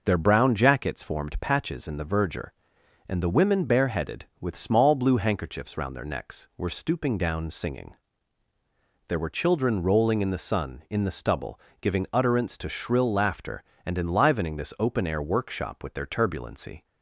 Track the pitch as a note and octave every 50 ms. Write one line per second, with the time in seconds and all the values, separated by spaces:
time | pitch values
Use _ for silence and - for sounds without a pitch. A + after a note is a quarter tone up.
0 | _ - F#2 E2+ D#2+ G#2 G#2 A2 B2 C3+ A#2 G2 A#2 C3+ C#3+ - - F2+ - -
1 | - - D#2 D2+ D2 D2 - - - - C#3+ C#3+ - - C#2+ B1+ - E2 D2+ D2
2 | D2+ D#2 G2 G#2 G2+ E2+ - - - - _ _ _ _ _ _ _ _ _ _
3 | _ - F#2+ F2+ E2 F2 F2+ C3+ F#3+ G3+ G3+ G3 E3+ A2+ A#2 B2+ C3+ B2+ G#2 F#2+
4 | D2 - A1 A1+ - _ _ _ - F2+ - - - - A2 A2+ C3 D3 D3+ C3+
5 | B2 C3+ B2+ A2+ F2+ A2 G#2 - - - - C#2+ B1+ - - - D2 C2 C2+ A#1+
6 | B1 D2+ C#2+ A#1+ - - - - - _ _ - F2+ F2 - - - - F3 E3+
7 | - C#3 A2+ F2+ F2 E2 D#2+ D#2+ D#2+ D#2+ - - - E2 C2+ G1+ G1+ G1+ - _
8 | _ _ _ _ _ _ _ _ _ _ _ _ _ _ _ _ _ _ _ _
9 | _ - F2+ D#2+ E2 D#2+ - - - E3+ F3+ D3 C3 B2 A2+ F#2+ E2+ F#2 G2 A2
10 | A2+ A2+ A2 G#2+ G2 F#2+ F#2+ F2+ - - A2 F#2 D2+ C2+ B1+ B1+ - _ G#2+ G#2
11 | G2+ F#2+ - - - - F2+ C#2 B1+ G1+ - _ _ _ _ _ - G#2 F2+ F#2+
12 | F#2 - - B2 B2+ B2 A#2+ A#2+ A#2+ G2+ - - - - - - - - A#2+ B2
13 | B2+ A#2+ G#2 G2+ G#2 G2+ - - - C2+ G#1 - _ _ _ _ _ - F2+ F2+
14 | F2 E2+ E2+ G#2 B2+ D#3 C#3+ A2+ F2 D#2+ D#2 D2 D2 - - - G#2+ A#2 _ A#2+
15 | F#2+ E2 D#2 D2+ D2 D2+ F#2 A#2+ - - - - - - - _ - C#2 _ C#2
16 | C#2+ - - - A#2 G2 D2+ C2+ A#1+ A1+ A#1 - - - G1+ - _ _ _ _